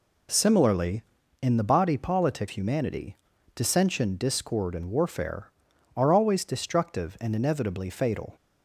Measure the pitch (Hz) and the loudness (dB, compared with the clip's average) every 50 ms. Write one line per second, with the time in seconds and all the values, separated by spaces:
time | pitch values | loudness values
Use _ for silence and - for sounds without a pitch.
0 | _ _ _ _ _ - - - - 208 220 196 143 113 101 87 87 87 98 113 | _ _ _ _ _ -2 -2 2 4 4 6 6 6 6 4 2 0 -2 -2 -4
1 | _ _ _ _ _ _ _ _ - 131 120 113 107 104 135 165 190 175 151 120 | _ _ _ _ _ _ _ _ 0 2 2 2 4 4 4 4 4 2 0 -2
2 | - - 185 190 175 143 - - 104 - - 98 95 104 135 160 135 101 - - | -2 -2 0 2 2 0 0 -2 -8 -6 -4 -4 -2 -2 -2 -2 -2 -4 -4 -6
3 | - - - _ _ _ _ _ _ _ _ - - - - 175 190 185 - - | -10 -10 -16 _ _ _ _ _ _ _ _ -4 -2 0 2 2 2 2 2 0
4 | 123 101 95 90 - 135 - - - - 117 107 95 87 87 85 85 87 104 143 | -2 -2 -2 -2 -2 -2 -2 -4 -6 -4 -4 -2 -2 -2 -4 -6 -6 -4 -2 -2
5 | 175 170 - - 80 80 80 - 113 - _ _ _ _ _ _ _ _ _ 117 | -2 -2 -2 -6 -6 -6 -6 -10 -12 -16 _ _ _ _ _ _ _ _ _ 2
6 | 127 143 170 202 220 214 196 180 - - 131 - - - - 170 170 - - 92 | 4 6 6 4 4 2 0 -2 -2 -4 -6 -6 -6 -2 0 -2 0 0 -6 -6
7 | 85 80 95 - 117 113 110 110 120 143 160 147 120 104 87 92 95 92 - - | -6 -6 -8 -8 -4 -2 -2 0 0 0 0 0 -2 -4 -4 -4 -8 -8 -4 -2
8 | 135 120 104 92 82 92 - _ _ _ _ _ | -2 -2 -2 -4 -6 -12 -16 _ _ _ _ _